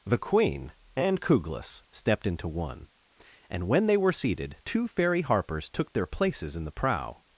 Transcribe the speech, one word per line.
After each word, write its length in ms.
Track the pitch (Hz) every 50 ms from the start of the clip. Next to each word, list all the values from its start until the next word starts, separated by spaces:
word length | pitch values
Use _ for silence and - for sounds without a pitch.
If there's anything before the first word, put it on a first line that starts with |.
| _
The 140 | 98 110
queen 540 | - - - 190 214 226 - - - 65 67 - _ - - -
and 260 | 127 156 190 190 180
Cuglas 640 | - - 160 104 76 82 73 58 - - - - _ _
stepped 340 | - - - 117 107 - -
into 220 | 101 87 - -
one, 400 | 85 78 85 85 71 62 - 73 - _ _ _ _ _ _ - - - - _ _
and 160 | - 87 90
when 180 | 87 123 180 220
they 120 | 214 208
were 140 | 208 190 190
seated 480 | 170 - - 120 - - 71 143 139 - _
two 240 | - - 226 240
fairy 360 | 233 - - 175 175 175 175 160
harpers 460 | 135 117 98 - - 80 78 - -
took 220 | - - 156 -
their 160 | _ 113 90
places 480 | - - - 196 190 - - - 76 71
in 80 | 85 80
the 80 | 78
prow. 520 | - - - 135 113 76 64 55 - - _ _ _